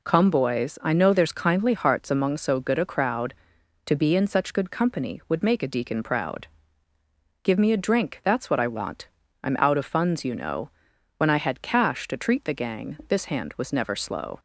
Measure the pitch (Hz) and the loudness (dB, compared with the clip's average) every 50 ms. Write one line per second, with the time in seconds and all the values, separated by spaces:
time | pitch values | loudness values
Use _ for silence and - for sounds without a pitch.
0 | _ - - 165 196 196 165 139 127 120 123 117 120 143 - - - 165 156 170 | _ 4 4 6 6 6 4 4 2 2 0 -2 -2 -4 -6 -6 -2 0 2 4
1 | 185 196 196 185 170 156 - - - 175 170 190 208 247 233 - - 143 123 - | 4 6 6 4 2 2 0 0 0 2 2 2 2 0 0 2 2 2 2 2
2 | - - 139 139 139 139 147 156 - - 135 131 127 - 135 147 180 - - - | 0 -2 -2 0 0 -2 -2 -4 -2 -2 -2 -2 0 -2 -2 -2 -2 -2 -2 -2
3 | 135 123 120 117 120 127 - _ _ _ _ _ _ _ _ _ _ - 151 143 | -2 0 -2 -2 -4 -6 -6 _ _ _ _ _ _ _ _ _ _ -2 0 2
4 | 156 151 170 190 202 202 - 190 - - - 196 190 180 - - 240 247 - 160 | 2 2 2 2 0 2 0 -2 -2 0 -4 -4 -4 -4 -2 0 -2 0 0 -2
5 | 131 - - - - _ 160 165 202 214 240 - 151 131 131 123 120 - - 113 | -6 -6 -8 -12 -4 _ -2 0 2 0 0 0 -2 -4 -2 -4 -4 -2 -4 -6
6 | 110 - 127 117 92 78 - - - - _ _ _ _ _ _ _ _ _ _ | -2 -2 -2 -2 -2 -4 -8 -10 -12 -18 _ _ _ _ _ _ _ _ _ _
7 | _ _ _ _ _ _ _ _ _ - 185 185 208 214 226 202 - - 226 240 | _ _ _ _ _ _ _ _ _ 2 4 4 4 4 2 0 2 2 2 2
8 | 190 - - - _ 185 214 247 - - 151 131 120 120 117 110 101 - - - | 2 -2 -6 -2 _ 0 0 0 0 -2 0 0 0 -2 -2 -4 -6 -6 -8 -12
9 | - _ _ _ _ _ _ _ - 135 135 - - 143 147 143 135 - - 160 | -16 _ _ _ _ _ _ _ -4 -2 0 2 4 4 4 2 0 0 0 0
10 | 170 180 170 - - 127 117 80 65 78 71 76 123 - _ _ _ _ _ _ | 2 2 0 -2 -2 -4 -4 -4 -4 -4 -4 -6 -6 -10 _ _ _ _ _ _
11 | _ _ _ _ 156 156 151 147 - 143 131 - - - - 247 226 160 127 - | _ _ _ _ 2 2 2 2 0 -2 -4 -4 -6 0 2 2 2 2 0 -4
12 | - - 135 123 - - 240 277 _ - 147 - 120 117 110 107 113 131 147 - | -6 -8 -8 -4 0 0 0 0 _ -4 -4 -4 -4 -6 -6 -8 -8 -10 -10 -12
13 | - - 196 190 - - 160 123 82 73 - - 127 - - 131 113 - 101 - | -4 -2 -2 -2 -2 -4 -4 -4 -4 -6 -6 -8 -6 -2 -2 -2 -2 -2 -4 -6
14 | - - - 76 - 50 50 - | -6 -6 -6 -8 -8 -8 -10 -12